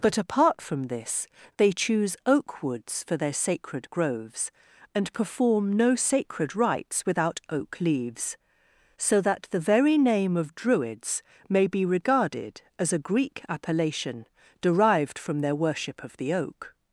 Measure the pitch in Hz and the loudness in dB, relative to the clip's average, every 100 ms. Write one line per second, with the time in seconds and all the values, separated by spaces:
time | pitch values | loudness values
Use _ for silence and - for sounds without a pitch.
0 | 220 - 180 - 320 - - 143 131 120 | 2 0 -2 4 4 2 -6 -6 -4 -6
1 | 110 - - _ - - 202 180 - 220 | -6 -6 -8 _ -20 4 4 4 0 2
2 | 202 - - 285 - - 143 120 - - | 0 -2 2 2 2 -6 -6 -6 -6 -10
3 | - 160 147 131 - 175 - 135 - 175 | -4 -2 -2 -2 -2 -4 -4 -10 -6 -2
4 | 160 117 110 - - _ _ _ - 208 | -2 -2 -8 -8 -10 _ _ _ -6 -4
5 | 196 - 208 - 240 214 202 202 240 254 | -4 -4 -6 2 2 4 2 2 2 2
6 | - 269 - - 151 196 233 - - - | 2 0 -2 -4 -4 0 0 0 -4 -4
7 | - 175 165 - - 151 - - 170 139 | -2 0 0 -2 -6 -6 -6 -2 0 0
8 | 120 117 - - _ _ _ _ _ _ | -2 -8 -10 -10 _ _ _ _ _ _
9 | - 208 196 196 - 185 160 214 294 311 | 2 2 2 -2 -4 -4 2 4 4 4
10 | 254 214 190 175 151 - 233 226 117 110 | 4 2 2 0 -2 -4 0 0 0 -8
11 | - - _ _ _ 190 190 196 185 180 | -8 -8 _ _ _ 2 2 2 0 0
12 | - 269 190 120 107 - _ - 175 170 | 2 2 2 -4 -10 -14 _ -4 -2 -2
13 | 143 214 277 - - 156 - 165 160 - | 0 0 0 -6 -10 -8 -2 0 0 -2
14 | 139 117 - _ _ _ 185 175 220 180 | -8 -8 -14 _ _ _ 2 4 4 4
15 | 147 - - 147 147 147 160 147 - - | 0 -6 -4 -2 0 0 0 -2 -8 -10
16 | 123 - 135 180 143 - - _ _ | -16 -6 -4 -2 -4 -10 -20 _ _